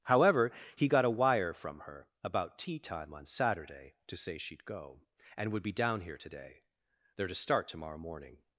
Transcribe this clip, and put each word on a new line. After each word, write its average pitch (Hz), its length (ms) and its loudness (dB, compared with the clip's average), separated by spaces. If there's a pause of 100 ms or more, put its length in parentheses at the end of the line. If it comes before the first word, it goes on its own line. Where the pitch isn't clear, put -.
However, 127 480 6 (240)
he 143 120 4
got 139 180 6
a 120 40 4
wire 113 440 4
from 76 280 -10
her, 73 280 -16 (140)
about 92 360 -2
tea 165 200 -6
time 78 340 -8
on 73 120 -14
Saturday, 73 680 -4 (140)
to - 80 -10
say 87 220 -6
she'd - 280 -12
go, 73 360 -12 (340)
and 107 160 -2
would 104 120 -2
be 104 80 -2
down 113 300 0
here 82 160 -10
today. 69 480 -16 (520)
They're 98 120 -2
to 87 80 -6
start 117 340 0
tomorrow 78 300 -10
morning." 76 480 -12 (140)